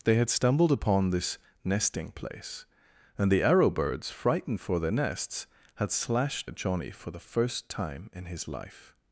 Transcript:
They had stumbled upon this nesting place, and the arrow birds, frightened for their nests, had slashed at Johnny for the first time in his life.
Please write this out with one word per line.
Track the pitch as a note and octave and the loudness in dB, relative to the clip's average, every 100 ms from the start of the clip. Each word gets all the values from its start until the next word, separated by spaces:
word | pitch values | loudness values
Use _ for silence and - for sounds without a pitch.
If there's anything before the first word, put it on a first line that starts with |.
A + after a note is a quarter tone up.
They | - | 4
had | A2+ A#2 | 4 4
stumbled | - B2+ C#3+ E3+ | 2 2 4 4
upon | C3+ - G2 F#2+ | 4 4 2 4
this | F2+ - - _ _ | 0 -2 -10 _ _
nesting | F#2 G2+ - - D#2+ | -2 0 0 -4 -10
place, | - - - - - - _ _ _ _ - | -10 -10 -10 -14 -16 -18 _ _ _ _ 0
and | G2 | 4
the | F#2+ | 4
arrow | F#2+ F#3 B2 | 6 6 4
birds, | - C#2+ C2 - | 2 -2 -2 -8
frightened | - A#2+ E3 - A2 | -2 0 0 -2 -6
for | - F2 | -2 0
their | D#2+ | 0
nests, | A#2 B2 - - - - _ _ - | 0 -2 -6 -8 -10 -14 _ _ -6
had | G#2 | -4
slashed | - - A#2+ C#3 - | -2 0 0 0 -4
at | - | -10
Johnny | - F#2+ F2+ B1+ | -6 -2 -2 -4
for | - - | -8 -12
the | E2+ | -12
first | - A#2+ B2 - _ | -4 0 0 -2 _
time | - E2 C#2+ G2+ | -6 -6 -6 -12
in | F2+ F2+ | -12 -10
his | F2 - | -8 -6
life. | B1+ - - - _ _ | -8 -10 -16 -20 _ _